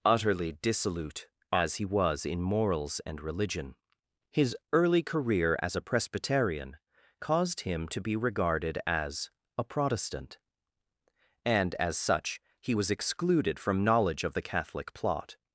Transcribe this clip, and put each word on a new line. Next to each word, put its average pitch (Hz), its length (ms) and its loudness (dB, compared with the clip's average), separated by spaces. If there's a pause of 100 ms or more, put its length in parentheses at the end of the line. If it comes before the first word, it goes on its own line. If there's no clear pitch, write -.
Utterly 101 580 2
dissolute 87 640 -2 (240)
as 85 240 2
he 104 100 -2
was 92 400 0
in 85 160 -2
morals 92 640 0
and 76 160 -8
religion, 78 540 -4 (560)
his 135 240 2 (180)
early 170 300 4
career 101 580 2
as 87 140 -4
a 87 60 0
Presbyterian 98 960 -2 (420)
caused 175 420 0
him - 280 -2
to - 120 -4
be 107 140 -2
regarded 87 720 0
as 76 420 -2 (280)
a 117 60 -2
Protestant, 120 760 -4 (1040)
and, 98 300 2
as 85 220 -2
such, - 440 0 (180)
he - 140 -2
was 104 200 2
excluded 156 680 0
from 98 240 0
knowledge 104 400 2
of 80 120 -4
the 87 80 -2
Catholic - 520 -6
plot. - 440 -4 (180)